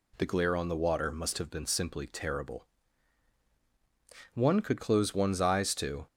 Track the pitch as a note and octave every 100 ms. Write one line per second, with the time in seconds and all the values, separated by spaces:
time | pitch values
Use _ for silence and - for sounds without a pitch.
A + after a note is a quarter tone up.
0 | _ - F#2 F#2 F2 F2 F2 D#2+ E2+ D#2+
1 | D2+ D#2 E2 - D#2+ D#2+ D#2 - F2 D#2
2 | C#2 - D#2 C#2+ C#2 A#1+ _ _ _ _
3 | _ _ _ _ _ _ _ _ _ _
4 | _ - - - C3 G3+ - - - G#2+
5 | G2+ G2 G2 F#2 F2+ F#2+ G2 - D2+ C#2+
6 | C#2+